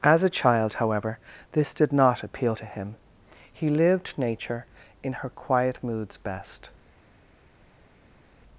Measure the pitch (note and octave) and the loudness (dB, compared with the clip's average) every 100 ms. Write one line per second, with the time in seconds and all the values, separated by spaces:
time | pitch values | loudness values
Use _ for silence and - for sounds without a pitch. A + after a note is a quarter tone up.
0 | D3 E3 F#3 - B2+ A#2 A2 - A2+ G#2+ | 6 6 4 4 4 4 0 0 -2 0
1 | A2 A2 - - - D3+ D3 - D3 C#3+ | -4 -8 -16 -20 -4 -2 -2 0 2 6
2 | C3 A#2+ G#2+ - A#2+ A2 G#2+ - G2 A2 | 4 2 -8 -2 -2 -2 -8 -10 -10 -12
3 | _ - - - - - D#3 D3+ E3+ F#3 | _ -20 -20 -20 -20 -4 -2 2 2 2
4 | - - A#2+ A2+ - A#2+ - - - _ | -2 -4 -4 -4 -6 -8 -8 -20 -20 _
5 | C#3 B2+ B2+ - - B2+ B2+ - B2 A2 | -8 -6 -10 -12 0 2 2 -2 -6 -4
6 | G#2 - G2+ F#2+ - - - - _ _ | -6 -8 -8 -8 -12 -16 -18 -20 _ _
7 | _ _ _ _ _ _ - _ - _ | _ _ _ _ _ _ -20 _ -20 _
8 | - - _ - - | -20 -20 _ -20 -20